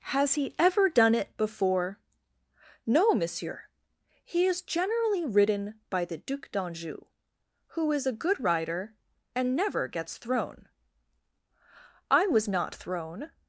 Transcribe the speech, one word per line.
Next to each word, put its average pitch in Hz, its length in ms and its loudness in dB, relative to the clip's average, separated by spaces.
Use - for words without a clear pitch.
"Has 277 300 0
he 277 240 -2
ever 370 300 4
done 226 260 6
it 226 220 -2
before?" 190 640 0
"No, 339 280 4
monsieur; 170 520 -4
he 349 220 0
is 370 160 -2
generally 403 640 -2
ridden 202 520 0
by 180 160 -2
the 170 100 -6
Duc 277 360 -8
d'Anjou, 170 520 -6
who 311 180 0
is 277 140 0
a 233 120 -2
good 349 220 -2
rider, 170 540 -2
and 254 180 0
never 254 340 0
gets - 280 -6
thrown." 226 540 -4
"I 339 180 4
was 226 200 2
not 185 260 -2
thrown 175 580 -8